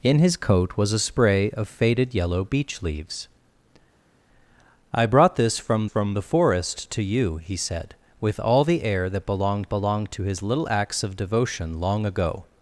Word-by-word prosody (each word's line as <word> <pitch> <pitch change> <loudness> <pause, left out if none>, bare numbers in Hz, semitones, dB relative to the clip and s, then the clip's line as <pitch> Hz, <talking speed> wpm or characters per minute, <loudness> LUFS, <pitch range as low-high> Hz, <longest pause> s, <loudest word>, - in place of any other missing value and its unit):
In 130 +4 +5
his 175 +2 +5
coat 95 - +1
was 105 0 +1
a 110 - +1
spray 105 -2 +3
of 110 -2 -6
faded 120 +2 +1
yellow 90 0 0
beech 135 +7 -3
leaves. 75 -1 -7 1.7
"I 115 - +3
brought 150 - +6
this 115 -3 +2
from 110 -2 -1
from 100 -1 -2
the 100 - -2
Forest 100 - +1
to 110 - -2
you," 100 -4 -1
he 90 +5 -9
said, 85 -2 -5 0.2
with 105 -1 -1
all 125 +6 +4
the 170 +1 +1
air 95 -4 -1
that 100 0 -5
belonged 100 0 -2
belonged 105 0 -2
to 95 - -7
his 95 -1 -4
little 125 +11 -1
acts 105 +2 -1
of 95 -3 -6
devotion 100 -6 -2
long 100 +4 -1
ago. 100 -3 -3
105 Hz, 175 wpm, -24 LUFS, 95-115 Hz, 1.7 s, brought